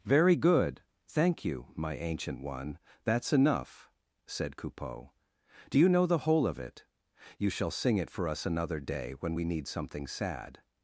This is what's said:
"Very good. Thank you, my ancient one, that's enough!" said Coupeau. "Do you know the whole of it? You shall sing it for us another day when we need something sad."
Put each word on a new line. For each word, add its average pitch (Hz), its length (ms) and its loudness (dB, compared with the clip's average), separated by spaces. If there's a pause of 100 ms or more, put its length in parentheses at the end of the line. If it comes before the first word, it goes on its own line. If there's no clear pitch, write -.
"Very 160 300 6
good. 120 460 2 (260)
Thank 170 380 0
you, 65 300 -4
my 78 200 -4
ancient 76 460 -4
one, 69 380 -8 (240)
that's 113 280 -2
enough!" 135 600 2 (340)
said 73 320 -6
Coupeau. 65 540 -10 (600)
"Do 135 80 4
you 170 120 6
know 180 160 4
the 160 240 0
whole 156 160 4
of 71 140 -2
it? - 260 -12 (540)
You 104 100 2
shall 90 220 -2
sing 117 260 0
it 90 140 -2
for 87 180 -2
us 76 160 -4
another 82 340 -2
day 69 420 -6
when 82 140 -2
we 82 120 -2
need 80 240 -2
something 73 360 -8
sad." 69 540 -8 (240)